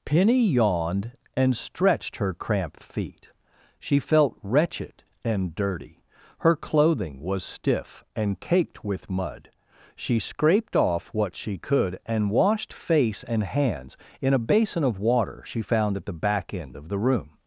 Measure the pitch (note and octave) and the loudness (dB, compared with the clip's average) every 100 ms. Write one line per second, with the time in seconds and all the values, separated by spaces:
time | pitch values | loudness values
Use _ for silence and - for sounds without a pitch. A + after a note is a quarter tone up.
0 | - D3+ G3 B3+ A3+ B2+ A2 F2 E2 G2 | 2 2 4 4 4 4 2 2 0 -2
1 | A2 - _ - C3 B2 - - F#3 D#3 | -4 -12 _ 0 2 0 -6 0 0 0
2 | - - G2 F2 - G2+ F2 - - - | -4 -4 -4 -4 -2 -2 -2 -8 -8 -6
3 | F2+ - - _ _ _ _ _ - D#3 | -6 -8 -20 _ _ _ _ _ 0 0
4 | - D#3 C#3+ - G2 B2+ E3+ - - - | 4 4 4 0 0 0 0 -4 -10 -12
5 | _ _ A#2 G#2 F2+ E2 G2 F2+ C2 - | _ _ -2 -2 -2 -2 -4 -4 -10 -18
6 | _ _ - _ E3 E3 - D3+ D#3 C#3 | _ _ -20 _ 2 2 0 2 4 2
7 | E2+ C2+ D#2+ G2 - - - A2 - - | -4 -6 -4 -4 -4 -4 0 0 -4 -20
8 | _ - G#2 G2 - F#3 D#3+ - G#2 F#2+ | _ -4 -2 -2 0 0 0 -6 -6 -6
9 | - F#2+ F2 A#1 - _ _ _ - - | -4 -4 -4 -8 -18 _ _ _ -20 -12
10 | - A#2 - - D3+ G3+ - E3 G#2 E2+ | -2 -2 -2 0 2 2 2 0 2 0
11 | - G#2+ G2 - - G2 - C#3 F#2+ F2+ | -2 -2 -2 -4 -6 -6 0 0 0 -4
12 | - A2+ G#2 A2 F#3 A3 - - - D#3+ | -4 0 2 2 2 0 -6 -14 0 2
13 | A#2 G#2 - A2+ G2 A#2+ C3+ D2 C2 - | 2 -2 -2 -2 0 0 0 -2 -8 -18
14 | - - C3 C3+ A2+ D3+ A3 F3 C#3 F#2+ | -20 -4 0 0 2 2 2 0 0 0
15 | G#2+ B2 E2+ A1+ - A#2 G#2 A2 G#2+ F#2+ | 0 2 0 -6 -8 -6 0 2 2 -2
16 | F#2 E2 G2+ G#2 - F#2 C#2 D2 D#2+ G2+ | -4 -4 -2 -2 -4 -8 -8 -12 -6 -2
17 | A#2+ B2 C#2+ _ | 0 0 -2 _